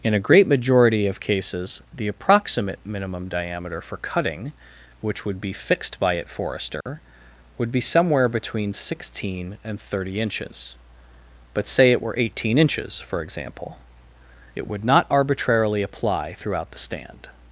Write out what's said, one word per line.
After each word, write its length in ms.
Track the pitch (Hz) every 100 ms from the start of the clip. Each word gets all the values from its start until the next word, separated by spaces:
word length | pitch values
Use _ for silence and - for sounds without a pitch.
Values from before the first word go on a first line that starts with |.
In 100 | 113
a 40 | 107
great 280 | 104 175 185
majority 580 | 139 120 127 120 110
of 140 | 101 92
cases 600 | - 101 - 90 92 - -
the 120 | - 104
approximate 720 | - - 202 - - 101 95
minimum 420 | 101 101 95 90 92
diameter 540 | 90 87 87 87 82
for 160 | - -
cutting 540 | - 175 127 76 123 - - - - -
which 240 | 110 -
would 140 | 107 95
be 140 | 101
fixed 460 | 92 - 95 - -
by 160 | 95
it 120 | 87 -
forester 760 | - 87 65 - 76 - 151 - - - - - -
would 120 | 117
be 100 | 127
somewhere 460 | 127 165 175 143 123
between 460 | 117 - 110 104
sixteen 840 | 98 - 160 - - 101 92 90 101
and 160 | 110 104
thirty 400 | - 101 95 98
inches, 560 | 110 - - - - - - - - - - - -
but 140 | 107 -
say 240 | - 127
it 100 | 123
were 140 | 113 -
eighteen 400 | 117 - 113 123
inches, 440 | 156 - - -
for 160 | - 90
example, 560 | 80 - 64 - - - - - - - - - -
it 140 | - -
would 160 | 104
not 220 | 110 139 -
arbitrarily 720 | 139 139 139 - 117 107 104
apply 540 | 98 - 113 87 76 -
throughout 320 | 107 87 82
the 80 | -
stand. 480 | - 80 - - - - -